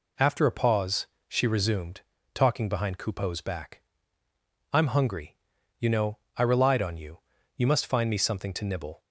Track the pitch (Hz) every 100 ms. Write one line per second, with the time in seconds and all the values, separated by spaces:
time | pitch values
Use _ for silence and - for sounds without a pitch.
0 | _ - 139 - 143 - 123 107 95 -
1 | - _ _ - 117 107 98 104 85 90
2 | _ _ _ - 131 - 107 95 98 90
3 | - 104 98 87 - 85 80 - _ _
4 | _ _ _ _ _ _ _ 147 151 127
5 | 131 90 76 _ _ _ _ _ 117 110
6 | 107 107 _ - 120 123 131 131 90 82
7 | 78 80 _ _ _ - 123 143 - 120
8 | 117 107 - 101 98 90 101 92 76 -
9 | _